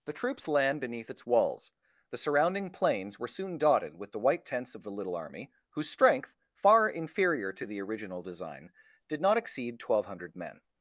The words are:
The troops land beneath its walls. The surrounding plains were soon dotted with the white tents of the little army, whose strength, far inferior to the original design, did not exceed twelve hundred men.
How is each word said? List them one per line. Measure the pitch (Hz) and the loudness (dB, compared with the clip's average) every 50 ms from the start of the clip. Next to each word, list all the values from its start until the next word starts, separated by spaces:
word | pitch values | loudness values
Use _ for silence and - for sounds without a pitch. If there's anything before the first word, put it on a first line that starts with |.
| _ | _
The | - 151 | -10 -8
troops | - - 247 269 - - | -4 -4 -4 -4 -4 -4
land | 160 147 143 135 135 131 - | 2 2 4 4 4 0 0
beneath | 127 120 120 117 113 - | -4 -6 -6 -8 -8 -10
its | 117 - - | -14 -12 0
walls. | 117 120 113 98 80 62 53 - - _ _ _ _ _ _ _ _ | 4 4 4 4 4 0 -6 -12 -20 _ _ _ _ _ _ _ _
The | - | -10
surrounding | - - 156 143 143 151 175 190 202 196 180 | -6 -2 2 4 4 4 4 2 -2 -6 -6
plains | 185 - 190 165 127 101 92 101 98 - | -2 0 2 2 2 0 -2 -8 -8 -8
were | 120 | -10
soon | 120 - - 190 190 175 147 | -8 -6 -8 -6 -6 -2 2
dotted | 151 151 131 110 85 76 78 | 4 6 6 4 2 -2 -10
with | 85 101 - | -12 -14 -10
the | - 107 | -8 2
white | 107 131 165 170 _ | 2 2 2 2 _
tents | - 143 123 127 - - | -6 -6 -6 -6 -6 -12
of | 107 | -12
the | 85 104 | -10 -10
little | 101 101 98 92 87 | -8 -6 -4 -4 -4
army, | 85 80 73 69 82 127 _ _ _ _ _ | -6 -6 -8 -10 -12 -14 _ _ _ _ _
whose | _ 151 147 - | _ -8 -6 -6
strength, | - - 262 247 156 131 - - _ _ _ _ _ | 2 4 6 6 6 4 -4 -12 _ _ _ _ _
far | _ - 196 220 226 214 214 | _ 6 6 6 6 4 2
inferior | - 165 160 156 - - 190 180 160 123 95 95 | -2 -6 -8 -6 0 0 2 2 2 0 -2 -6
to | 95 - 127 | -6 -6 -8
the | 101 104 101 | -6 -6 -6
original | 98 98 110 104 107 95 92 90 | -4 -4 -6 -6 -6 -8 -8 -8
design, | 85 92 87 85 90 78 71 67 76 - _ _ _ _ _ _ _ _ | -8 -10 -10 -8 -10 -10 -10 -14 -18 -20 _ _ _ _ _ _ _ _
did | 156 147 | -6 0
not | 175 196 220 | 2 2 2
exceed | 233 220 - - - 123 120 120 117 | 2 0 -4 -8 -6 -6 -8 -8 -10
twelve | - - 117 107 101 | 0 2 2 2 2
hundred | 104 98 87 90 85 _ | -2 -10 -12 -12 -14 _
men. | 90 85 76 - - _ _ _ _ | -10 -10 -10 -12 -16 _ _ _ _